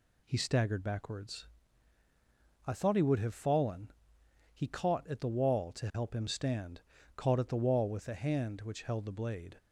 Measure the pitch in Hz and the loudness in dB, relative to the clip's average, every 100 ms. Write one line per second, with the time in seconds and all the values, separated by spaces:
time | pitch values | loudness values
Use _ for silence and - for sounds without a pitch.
0 | _ _ _ 123 - 131 110 104 101 101 | _ _ _ -2 2 2 2 0 -2 -4
1 | - 104 101 - - - _ _ _ _ | -6 -10 -10 -14 -16 -20 _ _ _ _
2 | _ _ _ _ _ _ - 120 190 208 | _ _ _ _ _ _ -8 0 2 4
3 | 139 131 113 - 143 151 127 90 107 - | 6 4 2 -2 2 2 2 -2 -12 -18
4 | _ - _ _ _ - 139 - 180 170 | _ -20 _ _ _ -6 -4 0 0 0
5 | - 139 127 117 135 120 87 - 107 117 | -2 -4 -2 2 4 4 0 -6 -6 -4
6 | 120 117 110 - 139 117 90 87 _ - | -4 -4 -4 -2 0 0 -4 -12 _ -20
7 | - - 131 127 123 120 120 127 107 104 | -20 -2 2 2 2 0 4 4 2 -2
8 | - 107 139 147 113 101 107 107 - 113 | -6 -4 0 0 0 -4 -8 -8 -2 -2
9 | 107 101 113 98 87 - _ | -2 -4 -4 -4 -8 -16 _